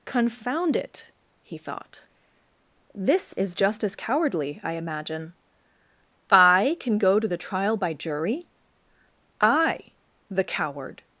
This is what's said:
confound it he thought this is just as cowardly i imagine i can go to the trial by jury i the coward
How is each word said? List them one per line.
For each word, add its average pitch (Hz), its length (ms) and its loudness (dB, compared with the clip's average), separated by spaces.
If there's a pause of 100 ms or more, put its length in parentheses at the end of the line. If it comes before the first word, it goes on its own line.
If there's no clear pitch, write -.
confound 254 680 -2
it - 360 -6 (300)
he - 160 -12
thought - 500 -12 (880)
this 208 400 0
is 190 200 -2
just 202 300 0
as 202 120 -2
cowardly 202 680 -2
i 165 100 -4
imagine 160 600 -6 (960)
i 190 500 6
can 220 180 0
go 202 220 4
to 214 80 -2
the 175 100 -2
trial 196 380 -2
by 180 180 -2
jury 165 560 -4 (920)
i 262 520 2 (360)
the 190 160 0
coward 143 580 -8 (160)